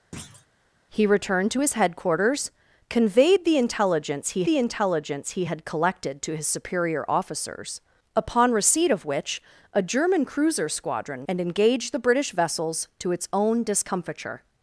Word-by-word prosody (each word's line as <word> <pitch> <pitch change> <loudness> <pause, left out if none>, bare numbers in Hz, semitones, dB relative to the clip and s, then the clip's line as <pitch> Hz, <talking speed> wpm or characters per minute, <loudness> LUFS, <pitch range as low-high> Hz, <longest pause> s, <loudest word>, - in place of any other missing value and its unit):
He 215 -2 +2
returned 205 0 +2
to 260 - 0
his 290 0 +3
headquarters, 190 - +1 0.4
conveyed 255 - +5
the 325 -4 +3
intelligence 170 - 0
he 185 - -2
the 315 - +2
intelligence 170 - -2
he 185 -2 -3
had 165 -2 -6
collected 170 -4 -3
to 160 - -5
his 155 -1 -5
superior 170 0 -2
officers, - - -4 0.3
upon 240 +2 +3
receipt 315 - +5
of - - -1
which - - -4 0.3
a 205 - +2
German 280 - +1
cruiser 300 - 0
squadron 140 -3 -5
and 185 -1 -3
engaged 220 +8 +1
the 290 - -3
British 250 +3 +2
vessels 165 -2 -1
to 180 - -3
its 175 0 -4
own 220 +4 +2
discomfiture. 195 -6 -3
200 Hz, 145 wpm, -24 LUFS, 170-240 Hz, 0.4 s, conveyed